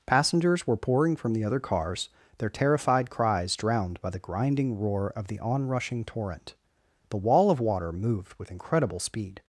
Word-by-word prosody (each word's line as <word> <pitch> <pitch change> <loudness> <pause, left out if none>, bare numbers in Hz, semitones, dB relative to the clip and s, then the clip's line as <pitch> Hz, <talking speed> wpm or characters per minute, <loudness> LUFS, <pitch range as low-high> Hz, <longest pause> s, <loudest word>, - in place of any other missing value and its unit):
Passengers 170 +6 +4
were 120 -3 +2
pouring 150 +6 +3
from 120 -6 -2
the 110 -1 -1
other 125 +6 0
cars, - - -3 0.3
their 110 - -2
terrified 130 -1 +2
cries 95 -7 +1
drowned 105 -4 -1
by 90 - -4
the 95 0 -8
grinding 130 +6 -1
roar 100 -1 -1
of 110 -3 -9
the 105 0 -8
onrushing 125 -1 -2
torrent. 105 -5 -8 0.5
The 105 - -4
wall 165 - +6
of 165 - +2
water 95 -7 -1
moved 100 +2 -3
with - - -13
incredible 90 - -1
speed. 100 +1 -6
115 Hz, 170 wpm, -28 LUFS, 100-130 Hz, 0.5 s, wall